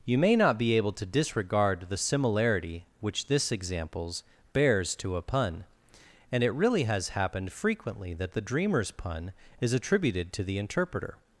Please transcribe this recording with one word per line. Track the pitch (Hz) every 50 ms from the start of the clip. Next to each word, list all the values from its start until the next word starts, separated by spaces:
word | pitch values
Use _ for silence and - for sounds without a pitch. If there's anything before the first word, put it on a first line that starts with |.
| -
You | - 123
may | 131 165 208 240
not | 226 214 156 117
be | 110 120 117 113
able | 113 101 104 98
to | - 104
disregard | 92 92 143 156 - - 113 98 90 110 104 104 101 95 87 92
the | 90 98
similarity | 95 - - 139 139 139 117 104 104 113 117 107 90 - 85 82 85 - _ _ _
which | 107 104 - - -
this | - 139 143 - -
examples | 123 95 95 87 92 85 80 78 - 87 85 85 87 - - _ _ _ _ _ _
bears | 131 147 139 110 95 90 - -
to | - - 95 92
a | 87
pun, | - - 131 135 127 92 82 85 95 _ _ _ _ _ - - - - - - _ _
and | - 123 120
it | 120
really | 101 143 196 247 247 185 127
has | 110 107 98 87 -
happened | - 101 95 90 - 95 95 92 -
frequently | - - 214 220 - - 120 98 104 98 90 85
that | 82 92 90 -
the | 113
dreamer's | 104 98 120 151 185 214 190 127 98 -
pun | - - - 90 82 80 85 92 - - - - - -
is | 127 117 123
attributed | 123 - - 196 208 180 127 90 90 85 90 -
to | - 95
the | 92 98
interpreter. | 98 104 104 - 170 180 - - 98 - - - - _ _ _ _